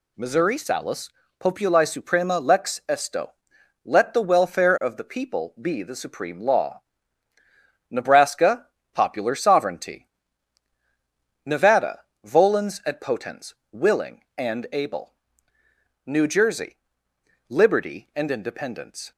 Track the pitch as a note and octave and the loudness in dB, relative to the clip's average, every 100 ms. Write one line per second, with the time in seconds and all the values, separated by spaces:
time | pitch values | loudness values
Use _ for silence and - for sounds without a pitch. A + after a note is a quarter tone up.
0 | _ - B2 D3+ F3 B3+ - E2 D#2 C3 | _ -12 -2 0 0 -2 -4 -4 -4 -8
1 | - _ _ _ F#3 F#3 G3 E3+ D3+ - | -12 _ _ _ -4 -2 2 2 2 -4
2 | - F3 F3+ F3+ C3+ F#3+ F#3+ - - C#3+ | -2 -2 0 -2 2 2 2 -10 -6 -6
3 | - F#2 C#2 _ _ _ _ _ - E3+ | -6 -8 -10 _ _ _ _ _ 2 2
4 | A3+ A#3+ F#3 F3 F3+ - F3+ F3+ B2 A2 | 2 -2 2 2 2 2 2 2 -2 -6
5 | - B3+ C4 E2+ E2 - A#2 C3 F2+ B2+ | -10 -10 -6 -6 -8 -8 -6 -6 -8 -12
6 | C3 - F2+ F2 A#2 B2 D2 - _ _ | -14 -10 -12 -6 0 0 0 -10 _ _
7 | _ _ _ _ _ _ _ _ _ A#2+ | _ _ _ _ _ _ _ _ _ -6
8 | B2 C#3 C#3+ - E3+ A#3+ _ _ _ - | 6 8 8 4 2 2 _ _ _ -2
9 | F#2 G#2 G#2 C3+ G#3 F3+ G2+ E2+ - - | -2 0 -4 0 4 4 2 -8 -14 -16
10 | _ _ _ _ _ _ _ _ _ _ | _ _ _ _ _ _ _ _ _ _
11 | _ _ _ _ - D3 G3 G#3+ C2+ - | _ _ _ _ -6 2 4 4 0 -10
12 | _ _ G#2+ D3 G3 G#3 G#3 - D3+ C#3 | _ _ 2 4 4 2 -4 -8 -8 -8
13 | - A#2 G2+ C#2 - _ _ A2 F3+ E3 | -6 -6 -6 -16 -20 _ _ -2 0 0
14 | C#2+ A#1 _ - A#2+ A2+ - C#3+ C#3 - | -4 -14 _ -6 -4 -4 -6 -6 -6 -8
15 | - _ _ _ _ _ _ _ _ _ | -12 _ _ _ _ _ _ _ _ _
16 | - D3 D3+ F3 A3+ C#3+ E2+ _ _ _ | -4 -2 0 2 0 -2 -12 _ _ _
17 | _ _ _ _ _ B2+ G#3+ C#3+ E2 D2 | _ _ _ _ _ 2 4 4 -2 -14
18 | _ D3 D3+ A#2+ G2+ - C#3 G#2 C2+ - | _ -8 -6 -6 -8 -10 -10 -10 -14 -16
19 | - | -18